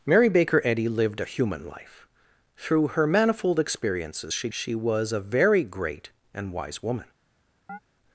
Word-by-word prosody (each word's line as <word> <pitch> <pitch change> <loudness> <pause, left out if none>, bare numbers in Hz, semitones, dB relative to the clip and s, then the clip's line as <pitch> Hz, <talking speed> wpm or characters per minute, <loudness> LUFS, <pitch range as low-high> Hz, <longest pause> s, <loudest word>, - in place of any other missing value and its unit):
Mary 230 +2 +6
Baker 170 -5 +4
Eddy 115 -1 +1
lived 110 -2 -1
a - - -3
human - - -3
life. - - -17 0.5
Through 155 -1 +1
her 155 +1 +1
manifold 205 0 +2
experiences 90 - -3
she - - -2
she 115 - -5
was 110 0 -2
a 105 - -1
very 155 - +3
great 95 -4 -8 0.2
and 100 -2 -8
wise 90 - -8
woman. - - -5
115 Hz, 145 wpm, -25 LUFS, 110-170 Hz, 0.5 s, Mary